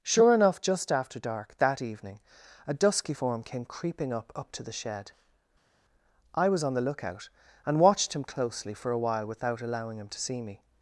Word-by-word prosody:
Sure 230 Hz, +1 st, +8 dB
enough, 200 Hz, -5 st, +6 dB
just 190 Hz, -1 st, 0 dB
after 130 Hz, -1 st, -1 dB
dark, 110 Hz, -2 st, -7 dB
that 135 Hz, 0 st, +3 dB
evening, 105 Hz, -5 st, -9 dB, 0.5 s
a 145 Hz, -, -3 dB
dusky 190 Hz, 0 st, +3 dB
form 125 Hz, -5 st, -2 dB
came 125 Hz, +1 st, -8 dB
creeping 160 Hz, -3 st, -5 dB
up 115 Hz, -2 st, -6 dB
up -, -, -10 dB
to -, -, -8 dB
the 115 Hz, -, -11 dB
shed. 105 Hz, -3 st, -7 dB, 1.2 s
I 190 Hz, -, +4 dB
was 185 Hz, -5 st, +1 dB
on 135 Hz, -2 st, 0 dB
the 125 Hz, -, 0 dB
lookout, 125 Hz, -10 st, -5 dB, 0.4 s
and 150 Hz, +2 st, +2 dB
watched 195 Hz, +1 st, +7 dB
him 145 Hz, -3 st, -4 dB
closely 120 Hz, -6 st, -5 dB
for 120 Hz, +4 st, -4 dB
a 120 Hz, -, 0 dB
while 110 Hz, -2 st, -1 dB
without 120 Hz, +2 st, -4 dB
allowing 115 Hz, -2 st, -5 dB
him 105 Hz, -1 st, -13 dB
to -, -, -9 dB
see 125 Hz, -2 st, -3 dB
me. 100 Hz, -3 st, -13 dB
125 Hz, 195 wpm, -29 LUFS, 110-150 Hz, 1.2 s, Sure